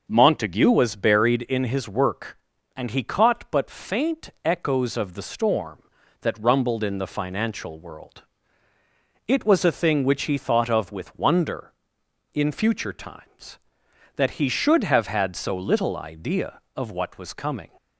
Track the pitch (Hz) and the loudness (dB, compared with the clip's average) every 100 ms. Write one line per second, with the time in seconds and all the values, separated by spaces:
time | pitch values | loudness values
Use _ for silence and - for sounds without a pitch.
0 | - 113 139 - 104 90 190 214 123 101 | 0 6 6 6 -2 2 4 4 2 2
1 | 110 104 117 120 120 131 127 135 120 98 | 4 4 4 0 -2 -2 -2 -4 -4 0
2 | 131 - - - _ _ _ - 123 123 | 0 -2 -14 -20 _ _ _ -8 -4 -4
3 | 117 - 226 233 - 143 - - - 208 | -4 2 2 2 -2 -2 -2 -12 -6 -2
4 | 320 320 - _ 156 175 - 131 123 117 | -2 -4 -12 _ -2 -2 -2 -2 -2 -4
5 | 98 92 - - 220 135 80 78 _ _ | -6 -6 -12 -2 0 0 -4 -14 _ _
6 | _ _ 117 107 110 135 123 117 104 98 | _ _ -4 0 2 4 2 0 -2 -2
7 | 92 - 92 95 113 - 90 80 87 78 | -4 -4 -6 -4 -4 -4 -10 -12 -14 -14
8 | 78 - _ _ _ _ _ _ _ _ | -16 -20 _ _ _ _ _ _ _ _
9 | _ _ - 262 - 190 175 - 165 151 | _ _ -2 0 4 4 4 2 2 2
10 | 131 139 - 139 - 117 117 113 98 101 | 2 0 0 -2 2 2 4 0 0 -10
11 | - - 107 175 131 85 - _ _ _ | -10 0 2 2 0 -6 -12 _ _ _
12 | _ _ _ 147 147 - 220 220 107 - | _ _ _ -2 -2 0 0 0 -6 -10
13 | - - - _ - - _ _ _ _ | -14 -16 -20 _ -20 -20 _ _ _ _
14 | _ - 131 - 135 - - 320 180 131 | _ -2 -2 0 -2 0 2 2 4 2
15 | 104 104 95 90 - 95 95 208 156 85 | 2 -2 -2 -4 -6 -4 -2 0 0 -4
16 | 78 82 98 190 - - _ - 117 90 | -10 -8 -4 -2 -4 -10 _ -8 -6 -4
17 | 90 - 90 - 151 123 - _ _ | -6 -8 -14 -8 -6 -6 -10 _ _